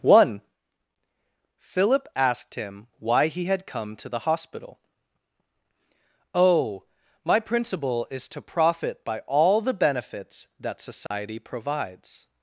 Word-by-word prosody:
One - - +8 1.2
Philip 225 +9 +1
asked 130 -3 +1
him 100 +1 -8
why 120 +6 +3
he 175 +2 -4
had 190 0 -1
come 105 0 -6
to - - -8
the 120 -1 -5
hospital. 165 - -3 1.5
"Oh, 175 - +4 0.4
my - - +4
principle 190 - -1
is 130 -1 -2
to - - -7
profit 165 0 0
by 110 -1 -4
all 165 - +5
the 260 +3 0
benefits 140 - -2
that - - -6
society 105 +2 -4
provides. 120 -6 -7
145 Hz, 115 wpm, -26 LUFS, 115-185 Hz, 1.5 s, One